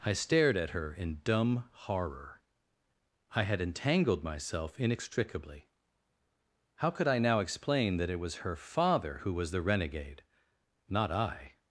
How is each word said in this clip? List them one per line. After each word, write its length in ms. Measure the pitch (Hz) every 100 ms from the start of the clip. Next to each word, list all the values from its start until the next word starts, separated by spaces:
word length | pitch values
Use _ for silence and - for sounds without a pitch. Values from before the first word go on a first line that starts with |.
I 100 | 107
stared 440 | 98 - 160 151 95
at 140 | 82
her 240 | 87 78
in 260 | 78 87 76
dumb 420 | - 110 117 123 120
horror. 720 | - - 95 85 67 71 - _ _ _ _ _ _ _ _ _
I 80 | 117
had 180 | 101 98
entangled 640 | 90 85 139 175 143 85
myself 560 | 80 76 - 85 80 -
inextricably. 880 | 117 120 - - 110 90 - 73 _ _ _ _ _ _ _ _ _ _ _ -
How 120 | 160
could 180 | - 151
I 120 | 127
now 200 | 117 113
explain 580 | 92 - - 143 110 90
that 120 | 87
it 100 | 87
was 180 | 87 -
her 180 | 95
father 640 | 85 - - 175 160 80 -
who 100 | 101
was 200 | 87 85
the 100 | 90
renegade, 640 | 85 104 80 76 69 69 _ _ _ _ _ _ _
not 220 | 101 98
I? 400 | 90 113 - - _ _